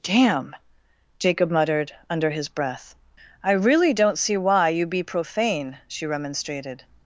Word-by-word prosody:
"Damn!" 240 Hz, +7 st, +3 dB, 0.6 s
Jacob 180 Hz, -1 st, +2 dB
muttered, 155 Hz, -3 st, +1 dB, 0.2 s
under 160 Hz, -2 st, 0 dB
his 150 Hz, -1 st, -5 dB
breath. 130 Hz, -, -6 dB, 0.5 s
"I 195 Hz, -, +2 dB
really 275 Hz, -, +5 dB
don't 210 Hz, -2 st, +3 dB
see 210 Hz, -, +1 dB
why 195 Hz, -3 st, +4 dB
you 170 Hz, +1 st, -1 dB
be 180 Hz, +1 st, -2 dB
profane," 170 Hz, -, -3 dB
she 160 Hz, -, -7 dB
remonstrated. 140 Hz, -2 st, -6 dB
170 Hz, 135 wpm, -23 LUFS, 150-195 Hz, 0.6 s, really